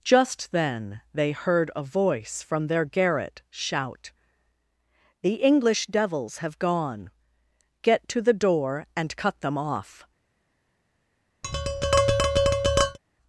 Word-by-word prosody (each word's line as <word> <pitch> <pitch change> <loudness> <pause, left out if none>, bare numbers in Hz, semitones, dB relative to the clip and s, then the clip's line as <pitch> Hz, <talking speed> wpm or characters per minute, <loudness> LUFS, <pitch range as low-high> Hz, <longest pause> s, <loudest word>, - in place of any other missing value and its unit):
Just 255 0 +4
then 115 - -2
they 150 -1 0
heard 170 +2 +1
a 150 - -5
voice 140 - -1
from 155 -1 -3
their 165 +1 +1
garret 165 - -1
shout: - - -5 1.1
"The 185 +4 +2
English 265 -8 +5
devils 180 - -2
have 160 -1 -7
gone! 150 - -2 0.7
Get 230 -1 +3
to 240 - -2
the 240 - +6
door 160 - 0
and 165 -2 -3
cut 200 -2 -2
them 140 -1 -2
off." 145 -1 -6
165 Hz, 105 wpm, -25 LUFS, 145-195 Hz, 1.1 s, the